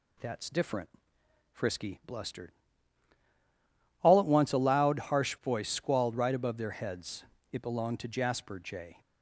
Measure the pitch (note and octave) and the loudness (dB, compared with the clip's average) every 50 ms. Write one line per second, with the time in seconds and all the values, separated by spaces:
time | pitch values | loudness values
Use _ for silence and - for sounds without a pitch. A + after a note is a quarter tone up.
0 | _ _ _ _ - A#2+ A2+ - - - - E3 E3+ - - G2+ E2+ _ - _ | _ _ _ _ -10 -10 -10 -10 -12 -4 -2 -2 -2 -2 -4 -8 -8 _ -20 _
1 | _ _ _ _ _ _ _ _ _ _ _ - - A#2 - - - G2+ F#2+ - | _ _ _ _ _ _ _ _ _ _ _ -4 -2 -2 -2 -4 -8 -10 -10 -10
2 | _ - B2 A2 G2+ - - F#2+ F2+ D#2+ _ _ _ _ _ _ _ _ _ _ | _ -12 -10 -10 -10 -10 -12 -12 -16 -16 _ _ _ _ _ _ _ _ _ _
3 | _ _ _ _ _ _ _ _ _ _ _ _ _ _ _ _ _ _ _ _ | _ _ _ _ _ _ _ _ _ _ _ _ _ _ _ _ _ _ _ _
4 | - E3+ F#3 G3+ G3 D#3 D3 D3+ D3 - - C3 C3 C3+ C3 C#3+ D3 C#3+ D3 C#3+ | 8 8 8 8 8 6 4 4 4 4 2 2 2 4 4 4 4 4 2 0
5 | - - D3 C#3+ C3 - - _ - C3+ B2 G#2+ G#2 - - - - - C#3 B2+ | -2 0 0 0 0 0 -4 _ -4 -2 -2 -2 -2 -4 -6 -6 -2 0 2 2
6 | B2 A#2+ A2+ A#2+ A#2+ B2+ C3 B2+ B2 B2 A2+ A#2 A2+ G#2+ G2 - A#2 G2+ F2+ F2+ | 2 0 0 0 0 0 0 -2 -2 -4 -4 -4 -6 -6 -6 -6 -8 -8 -8 -8
7 | E2+ - - - - - _ _ _ _ - A#2+ - A#2+ A#2 A#2 A2+ A#2 A#2+ - | -10 -14 -14 -14 -16 -20 _ _ _ _ -10 -8 -6 -4 -4 -2 -2 -4 -4 -6
8 | - A#2+ A2 B2+ B2+ B2 A#2+ - - - G2+ F#2 E2+ - G2+ F2+ E2+ E2+ - - | -6 -6 -4 -2 -2 -2 -2 -4 -8 -10 -14 -12 -12 -10 -10 -10 -12 -12 -18 -20
9 | _ _ _ _ | _ _ _ _